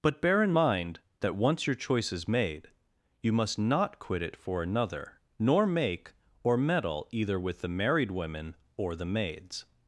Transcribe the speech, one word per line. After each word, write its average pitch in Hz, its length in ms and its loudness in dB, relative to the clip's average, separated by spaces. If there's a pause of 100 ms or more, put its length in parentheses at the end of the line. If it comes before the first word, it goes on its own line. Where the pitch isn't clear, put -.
But 147 160 2
bear 190 220 4
in 196 140 4
mind 98 480 2 (180)
that 92 160 0
once 127 320 2
your 135 80 0
choice 120 380 -2
is 87 160 -6
made, 98 400 -2 (520)
you 113 120 2
must 113 260 0
not 135 400 0
quit 87 240 -4
it - 140 -8
for 90 260 -4
another, 92 560 -4 (200)
nor 156 280 4
make 151 460 -2 (320)
or 120 120 4
meddle 123 540 0
either 104 280 0
with 90 220 -4
the 87 80 -4
married 104 440 0
women 80 420 -6 (220)
or 90 180 -2
the 85 120 -6
maids. 90 580 -4 (220)